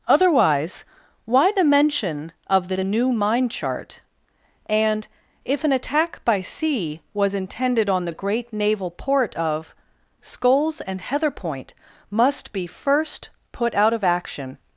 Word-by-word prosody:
Otherwise 180 Hz, -, +4 dB, 0.4 s
why 260 Hz, -, +5 dB
the 380 Hz, -, +4 dB
mention 285 Hz, -, +2 dB, 0.2 s
of 190 Hz, -2 st, +2 dB
the 185 Hz, 0 st, -2 dB
the 190 Hz, 0 st, -1 dB
new 230 Hz, +6 st, +1 dB
mine 230 Hz, +3 st, +1 dB
chart? -, -, -5 dB, 0.6 s
And 215 Hz, 0 st, +1 dB, 0.4 s
if 275 Hz, +2 st, -1 dB
an 300 Hz, -, +3 dB
attack 300 Hz, +5 st, 0 dB
by 210 Hz, -5 st, +2 dB
sea 185 Hz, -, -3 dB
was 200 Hz, -1 st, +1 dB
intended 220 Hz, +3 st, 0 dB
on 185 Hz, -2 st, +1 dB
the 170 Hz, -, -3 dB
great 220 Hz, +7 st, -3 dB
naval 210 Hz, -3 st, 0 dB
port 265 Hz, +6 st, -1 dB
of... 160 Hz, -1 st, -3 dB, 0.5 s
Scoles 285 Hz, +5 st, +1 dB
and 190 Hz, -1 st, -6 dB
Heatherpoint 200 Hz, -, -3 dB, 0.4 s
must 240 Hz, +7 st, +1 dB
be 190 Hz, -3 st, -4 dB
first 290 Hz, -, -1 dB, 0.2 s
put 235 Hz, -1 st, -2 dB
out 215 Hz, +3 st, +4 dB
of 220 Hz, -3 st, -3 dB
action. 175 Hz, -7 st, -1 dB
215 Hz, 140 wpm, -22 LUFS, 185-270 Hz, 0.6 s, why